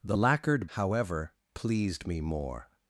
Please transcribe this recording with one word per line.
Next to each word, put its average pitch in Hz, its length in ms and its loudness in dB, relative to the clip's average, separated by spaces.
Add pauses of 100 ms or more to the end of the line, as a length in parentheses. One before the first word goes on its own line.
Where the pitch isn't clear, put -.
The 101 140 0
lacquered 127 580 2
however, 95 580 0 (220)
pleased 107 520 -2
me 85 140 -2
more. 73 500 -4 (200)